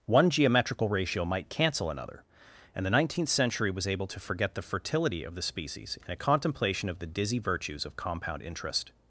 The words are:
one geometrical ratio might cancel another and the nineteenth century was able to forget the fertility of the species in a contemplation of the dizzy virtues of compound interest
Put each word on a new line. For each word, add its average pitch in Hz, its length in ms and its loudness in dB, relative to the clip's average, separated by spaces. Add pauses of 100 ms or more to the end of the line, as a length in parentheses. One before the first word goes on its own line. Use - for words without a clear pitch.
one 139 240 8
geometrical 123 600 4
ratio 95 360 0
might 92 240 -2
cancel 139 420 0
another 64 320 -8 (520)
and 95 100 -2
the 95 40 0
nineteenth 147 400 2
century 117 400 2
was 92 160 -2
able 95 220 0
to - 120 -10
forget 98 360 -2
the - 80 -4
fertility 104 600 -2
of 85 120 -10
the 90 80 -4
species - 640 -8
in - 60 -8
a 87 60 -6
contemplation 139 720 0
of 87 100 -6
the 87 80 -6
dizzy 101 320 -2
virtues 85 460 -4
of 73 100 -10
compound 85 460 -6
interest - 500 -6 (180)